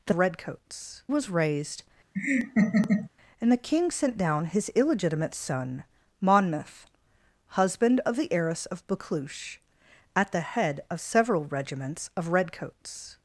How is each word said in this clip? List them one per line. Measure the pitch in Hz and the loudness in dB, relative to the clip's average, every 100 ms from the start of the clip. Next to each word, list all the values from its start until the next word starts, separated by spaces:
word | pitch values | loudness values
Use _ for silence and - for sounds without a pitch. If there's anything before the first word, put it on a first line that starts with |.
| - | 0
The | |
redcoats | 170 185 170 - - _ - - - - | 2 2 0 -12 -14 _ -16 -16 -16 -2
was | 294 220 | -2 0
raised, | 170 156 147 151 - _ _ _ 196 277 262 233 220 - 214 - 214 - _ _ _ | 0 2 0 -4 -12 _ _ _ -6 0 0 2 2 4 2 2 0 0 _ _ _
and | 233 | 2
the | 247 | 2
king | - 311 349 | 2 2 2
sent | - 277 220 | 0 -2 0
down | 170 151 165 | 0 0 0
his | 208 - 214 | -2 0 2
illegitimate | 285 247 170 156 160 | 2 2 0 0 -4
son, | - - 135 127 127 - _ _ _ | -6 -6 -4 -4 -8 -12 _ _ _
Monmouth, | 190 202 185 151 - - - _ _ _ _ _ _ | 4 4 4 -2 -6 -18 -20 _ _ _ _ _ _
husband | - 190 - 233 247 | 2 2 4 2 4
of | - 240 | 2 -2
the | 311 | -2
heiress | 175 165 170 - | 0 0 -4 -8
of | 185 - | -12 -6
Buccleuch, | 190 - 160 139 - - - _ _ _ - _ 185 | -6 -4 -6 -6 -12 -14 -16 _ _ _ -20 _ 0
at | 196 | 0
the | 175 | -2
head | 160 240 175 143 - | -4 0 0 -2 -8
of | 170 | -8
several | - 226 233 180 | 2 2 4 0
regiments | 147 139 139 135 135 165 - - | 0 -4 -4 -6 -6 -8 -8 -6
of | 165 | 2
redcoats. | 180 180 - 139 _ - - - - | 2 2 -6 -12 _ -18 -16 -18 -18